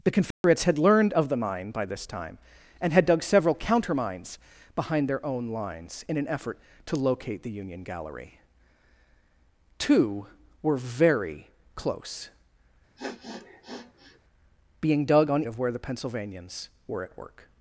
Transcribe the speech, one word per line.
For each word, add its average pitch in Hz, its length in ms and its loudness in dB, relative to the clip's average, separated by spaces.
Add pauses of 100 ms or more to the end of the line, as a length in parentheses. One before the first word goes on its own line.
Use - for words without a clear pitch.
The - 80 4
Confederates - 520 4
had 160 160 4
learned 208 340 6
of 151 160 2
the 131 80 2
mine 98 340 -4
by 110 140 -4
this 95 220 -8
time 85 320 -10 (400)
and 175 140 0
had 170 120 8
dug 165 160 4
several 165 320 4
countermines 135 840 -2 (360)
behind 151 320 0
their 135 180 -2
own 123 220 -4
lines 95 600 -8
in 156 100 -2
an 143 100 -4
effort 131 300 -6 (300)
to - 80 -2
locate 127 480 -2
the 123 80 -8
Union 95 340 -10
gallery. 78 560 -10 (1400)
Two 107 500 2 (340)
were 151 160 2
very 120 720 2 (260)
close, - 540 -6 (2500)
being 147 240 2
dug 151 240 6
on 147 180 2
of 113 100 -8
where 123 140 0
the 120 80 -8
Pennsylvanians 104 920 -8 (180)
were 95 160 -6
at - 140 -12
work. - 320 -18 (120)